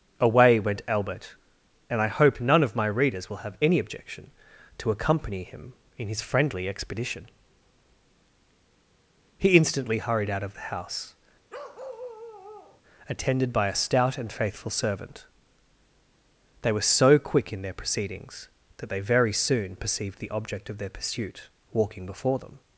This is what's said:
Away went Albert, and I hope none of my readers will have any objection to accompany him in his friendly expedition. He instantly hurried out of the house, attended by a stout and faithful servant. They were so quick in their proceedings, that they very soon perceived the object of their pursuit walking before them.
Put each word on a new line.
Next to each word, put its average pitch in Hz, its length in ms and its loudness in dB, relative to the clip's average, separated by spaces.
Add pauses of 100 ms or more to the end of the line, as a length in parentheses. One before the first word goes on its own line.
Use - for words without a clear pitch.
(180)
Away 120 400 8
went 104 280 -2
Albert, 101 480 -4 (540)
and 113 120 0
I 107 60 2
hope 139 320 4
none 143 240 4
of 107 120 -2
my 113 100 2
readers 107 440 0
will 98 80 -8
have 101 240 -10
any 156 180 4
objection - 520 -10 (480)
to 113 120 0
accompany 104 520 0
him - 320 -14 (220)
in 110 120 -6
his 107 120 -6
friendly 123 480 0
expedition. - 600 -8 (2000)
He 190 200 6
instantly 123 420 4
hurried 107 320 0
out 98 120 -2
of 98 120 -8
the - 140 -12
house, - 460 -8 (1900)
attended 131 440 -2
by 107 160 0
a 95 60 -4
stout 127 440 0
and 113 140 -8
faithful - 380 -4
servant. - 560 -6 (1400)
They 117 100 2
were 107 100 0
so 143 360 6
quick - 340 0
in 98 100 -8
their 95 120 -8
proceedings, - 720 -8 (300)
that 110 120 -12
they 98 100 -2
very 117 320 4
soon 98 440 0
perceived 104 420 -6
the 107 120 -10
object 107 380 -6
of 104 100 -10
their 98 120 -8
pursuit - 580 -8 (240)
walking 101 340 0
before 131 340 -2
them. - 180 -18 (200)